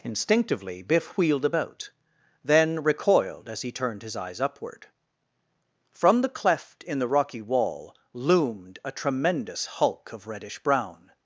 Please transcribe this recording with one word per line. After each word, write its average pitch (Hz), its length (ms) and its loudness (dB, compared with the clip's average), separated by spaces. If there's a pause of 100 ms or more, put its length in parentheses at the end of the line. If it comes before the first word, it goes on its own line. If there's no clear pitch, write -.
Instinctively, 110 760 -2
Biff 160 360 0
wheeled 151 280 2
about, 143 460 -4 (520)
then 160 400 4
recoiled 110 640 2
as 113 140 -8
he 123 100 -6
turned 117 300 -6
his 107 140 -10
eyes 92 260 -6
upward. - 460 -6 (1040)
From 214 300 4
the 254 80 0
cleft - 540 -2
in 151 160 -4
the 127 80 0
rocky 135 340 0
wall 101 540 -2 (180)
loomed 120 680 0
a 135 80 -6
tremendous 135 760 -2 (120)
hulk - 340 0
of 101 160 -12
reddish 104 320 -10
brown. 113 520 -2 (140)